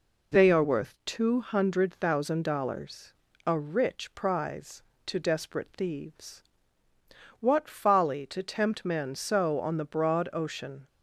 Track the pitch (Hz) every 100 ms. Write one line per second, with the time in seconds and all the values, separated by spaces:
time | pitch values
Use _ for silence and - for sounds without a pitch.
0 | _ _ _ 196 190 165 147 117 - _
1 | - - 226 247 220 208 190 185 190 -
2 | 175 147 147 160 156 147 127 - 143 -
3 | - _ _ _ - 165 147 190 247 -
4 | - - 190 175 147 139 - - _ _
5 | - 180 165 160 - 151 - - 185 143
6 | 151 - - - _ _ _ _ _ _
7 | _ - - _ 226 302 - - 208 196
8 | 165 139 135 185 185 - 214 214 180 165
9 | 135 135 - 208 170 147 87 165 147 156
10 | 160 165 170 160 156 - 139 135 135 _